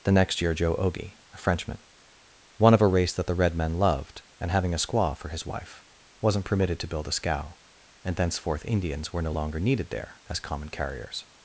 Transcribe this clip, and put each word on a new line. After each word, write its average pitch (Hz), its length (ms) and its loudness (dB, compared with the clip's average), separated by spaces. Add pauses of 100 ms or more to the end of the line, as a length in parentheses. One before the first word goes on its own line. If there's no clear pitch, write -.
The 101 80 4
next 95 300 4
year, 85 140 2
Joe 82 220 2
Ogie, 95 400 -4 (180)
a - 40 -18
Frenchman, - 420 -2 (760)
one 113 160 8
of 107 80 6
a 104 60 8
race 92 260 4
that 90 140 -4
the 87 80 -2
red 87 200 2
men 80 200 0
loved, 82 460 0 (180)
and 87 120 -4
having 90 220 0
a 82 40 -2
squaw 85 380 0
for 85 140 -12
his 80 160 -10
wife, - 380 -12 (380)
wasn't 101 240 2
permitted 92 340 0
to 85 80 -8
build 78 200 -6
a - 40 -4
scow, 76 440 -4 (480)
and 90 120 -2
thenceforth 85 500 -2
Indians 82 460 -2
were 87 100 -2
no 80 100 -2
longer 78 320 -4
needed 110 300 0
there - 380 -10
as 85 100 -6
common 76 300 -8
carriers. 69 560 -8 (180)